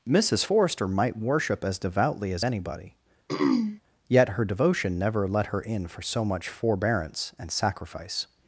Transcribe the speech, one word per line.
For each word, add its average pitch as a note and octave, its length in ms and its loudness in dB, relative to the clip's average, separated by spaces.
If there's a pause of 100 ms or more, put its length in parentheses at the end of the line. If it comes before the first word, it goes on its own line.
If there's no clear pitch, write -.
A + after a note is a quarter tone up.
Missus C#3 400 2
Forrester - 460 2
might G2 300 2
worship A#2 480 0
as F#2+ 120 -2
devoutly G2 540 0
as F#2 140 -2
anybody, G#2 540 -4 (1120)
yet B2 200 6
her A2+ 140 -2
devotion G2+ 560 0
never G#2 260 0
let G2+ 220 0
her G2+ 140 -2
in G#2+ 260 -4
for - 140 -14
so A2+ 240 -4
much F#2 240 -2
forbearance G2+ 920 0
and E2 100 -10
sacrifice. - 800 -4 (200)